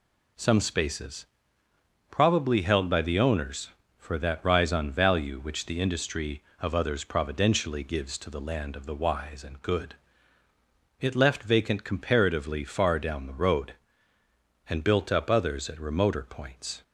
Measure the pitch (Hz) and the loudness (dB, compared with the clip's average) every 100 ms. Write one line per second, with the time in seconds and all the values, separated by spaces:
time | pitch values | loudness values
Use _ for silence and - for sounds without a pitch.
0 | _ _ _ - - 107 - - 76 - | _ _ _ -4 2 2 2 -2 -2 -6
1 | 71 - - _ _ _ _ _ _ _ | -12 -14 -20 _ _ _ _ _ _ _
2 | _ - 156 170 131 117 85 101 92 85 | _ 2 4 4 2 2 4 4 4 0
3 | 80 87 131 98 69 69 - _ _ _ | 2 2 4 2 -2 -10 -14 _ _ _
4 | - 82 85 80 90 90 85 85 73 71 | -8 -4 -2 -2 2 4 4 0 -2 2
5 | 95 87 71 67 76 76 - 85 95 82 | 4 4 -2 -8 -8 -8 -6 -2 -2 -2
6 | - 82 76 73 _ _ 87 85 78 73 | -6 -6 -6 -8 _ _ -2 0 0 -4
7 | - 87 73 71 104 104 80 73 69 82 | -2 -2 -2 2 2 2 -2 -8 -4 -4
8 | 67 - 71 73 73 80 73 73 71 73 | -4 -10 -10 -8 -6 -6 -6 -10 -10 -2
9 | 82 71 73 69 71 67 - 87 73 - | -2 -2 -8 -14 -16 -10 -4 -4 -4 -18
10 | _ _ _ _ _ _ _ _ _ _ | _ _ _ _ _ _ _ _ _ _
11 | 127 123 139 - 101 113 107 104 - 95 | -4 4 4 4 2 2 4 -4 -2 -6
12 | - 123 95 82 71 76 73 - 95 80 | 2 4 4 2 -2 -6 -6 0 2 2
13 | 80 73 65 67 90 78 65 - _ _ | -2 -6 -8 0 2 2 -2 -16 _ _
14 | _ _ _ _ _ _ - 82 78 104 | _ _ _ _ _ _ -6 -2 2 2
15 | - 90 - 113 85 71 - 78 76 80 | 2 -2 2 0 0 -6 -8 -8 -4 2
16 | 104 78 67 - 71 - - - _ | 2 2 -8 -14 -14 -12 -14 -14 _